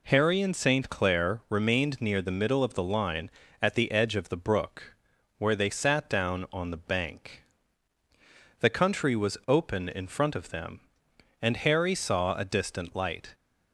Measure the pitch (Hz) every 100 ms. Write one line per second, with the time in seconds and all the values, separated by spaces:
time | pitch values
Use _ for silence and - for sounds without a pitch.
0 | - 139 156 190 196 170 135 131 127 -
1 | 98 87 87 113 _ 104 110 120 147 135
2 | 110 101 92 92 107 135 123 - 90 107
3 | 95 80 - - - _ 104 120 117 107
4 | 113 107 85 90 107 104 76 - - _
5 | _ _ _ _ 104 104 101 - 143 147
6 | - 101 90 90 92 95 87 82 - 92
7 | 82 - - - _ _ _ _ _ _
8 | _ _ _ - - _ 117 - 185 202
9 | 147 113 101 - - 147 - 98 87 98
10 | 95 - 147 101 - 82 82 - _ _
11 | _ _ _ _ 113 117 151 156 175 190
12 | - 95 90 95 101 104 - - 90 92
13 | 92 - - - _ _ _